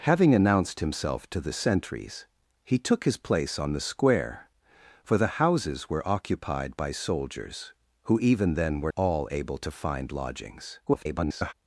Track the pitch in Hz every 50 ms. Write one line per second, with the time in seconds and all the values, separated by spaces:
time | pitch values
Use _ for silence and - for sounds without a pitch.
0 | - 147 170 175 190 156 131 101 98 104 101 98 87 - - - - 78 - -
1 | - 78 65 - - _ - 95 71 78 - - - 123 101 90 - - - 55
2 | 50 50 - - - _ _ _ _ _ _ _ _ - 127 127 - - 240 -
3 | - 151 - - - - 110 82 71 69 - - 76 73 73 73 - - - -
4 | 135 135 123 87 62 57 58 - - _ _ _ _ _ _ _ - - - _
5 | _ - 113 98 110 104 - - 151 170 175 147 101 80 69 64 - - 80 78
6 | - 92 101 98 - - 92 - - - 73 69 69 67 67 - 76 71 69 -
7 | - - 90 71 67 65 - - 50 - - - - - _ _ _ _ _ _
8 | _ - 110 113 117 123 127 98 101 87 78 78 82 80 76 73 71 80 - -
9 | 95 92 82 76 71 - 71 73 69 62 69 - - 78 - - - 82 71 65
10 | 67 64 71 69 67 64 64 - 52 52 - - - - - - _ - 143 -
11 | - 78 - - 82 73 - - 92 - - _ _